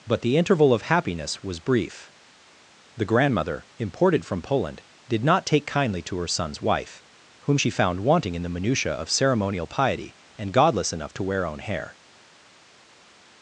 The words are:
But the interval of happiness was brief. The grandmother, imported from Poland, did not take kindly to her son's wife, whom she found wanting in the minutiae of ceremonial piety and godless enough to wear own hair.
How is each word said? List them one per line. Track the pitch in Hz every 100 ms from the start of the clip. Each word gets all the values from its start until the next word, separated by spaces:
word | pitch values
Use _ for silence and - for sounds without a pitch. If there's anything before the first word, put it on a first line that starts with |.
But | - 113
the | 120 143
interval | 175 175 147
of | 113
happiness | - 170 139 85 76 -
was | 98 87
brief. | - 123 85 - - - - - - - - _ _ -
The |
grandmother, | 104 113 143 104 80 71 - -
imported | 107 - 185 151
from | - 95
Poland, | - 139 80 67 - - -
did | 113
not | 135 180
take | - 151
kindly | - 143 135 92
to | - 90
her | 87
son's | - 82 73
wife, | 107 82 - - - _ - -
whom | -
she | 143 123
found | - 98 90
wanting | 110 170 92
in | 87
the | 87
minutiae | 87 101 131 85
of | 67 82
ceremonial | - 135 120 98 95 80
piety | - 131 85 - - - -
and | 101
godless | 127 156 104 82
enough | 85 73
to | -
wear | 95 95
own | 87 73
hair. | - 87 - - - - - - - - - - _ - - - - -